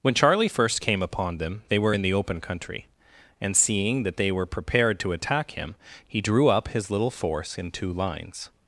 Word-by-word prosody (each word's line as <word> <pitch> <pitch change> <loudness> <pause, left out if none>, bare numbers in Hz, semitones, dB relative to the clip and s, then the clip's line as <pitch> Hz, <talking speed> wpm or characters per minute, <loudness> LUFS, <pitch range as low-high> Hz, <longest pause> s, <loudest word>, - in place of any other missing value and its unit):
When 135 - +3
Charlie 215 - +5
first 120 - +1
came 100 -4 +1
upon 90 -1 -4
them 90 +7 -7
they 105 - +3
were 105 +1 +2
in 100 -1 +1
the 95 0 +1
open 95 -3 -2
country; 85 0 -9 0.5
and, 100 -1 -3
seeing 110 +6 +4
that 90 -4 -4
they 95 -1 +1
were 95 -1 -2
prepared 115 +2 +1
to 95 - -2
attack 85 - -2
him, - - -9 0.3
he 110 - -3
drew 110 +7 +4
up - - +3
his 110 -3 -4
little 105 +5 0
force - - -5
in 90 -2 -8
two 95 +1 -6
lines. 90 -2 -6
100 Hz, 205 wpm, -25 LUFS, 95-115 Hz, 0.5 s, Charlie